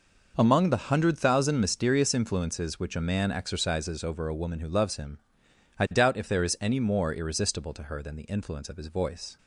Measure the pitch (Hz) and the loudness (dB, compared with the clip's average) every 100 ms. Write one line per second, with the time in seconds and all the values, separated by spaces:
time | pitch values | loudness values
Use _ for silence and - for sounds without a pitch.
0 | _ _ _ - 117 143 185 120 - 147 | _ _ _ 4 6 6 4 0 2 2
1 | 165 160 139 135 139 143 95 - 120 135 | 2 2 2 4 2 0 0 0 2 2
2 | 139 127 113 92 82 - 101 - 87 87 | 2 0 0 0 -2 -4 -6 -4 -6 -2
3 | 85 95 98 - - 90 - 80 76 78 | 0 0 0 -2 -4 -4 0 -2 -2 -4
4 | 82 80 78 78 85 85 80 95 107 - | -6 -4 -4 -2 -4 -4 -2 0 0 -4
5 | 71 73 _ _ _ _ _ - 101 - | -10 -12 _ _ _ _ _ -2 0 4
6 | 127 110 95 95 87 - 104 135 113 101 | 4 2 0 2 2 0 0 0 2 2
7 | 80 - 80 80 104 - 76 73 73 73 | 0 -2 -4 -2 -2 -2 -8 -10 -8 -8
8 | 73 76 73 101 90 73 73 - 80 92 | -8 -10 -6 -6 -4 -10 -10 -12 -6 -2
9 | 82 - - - | -2 -4 -14 -16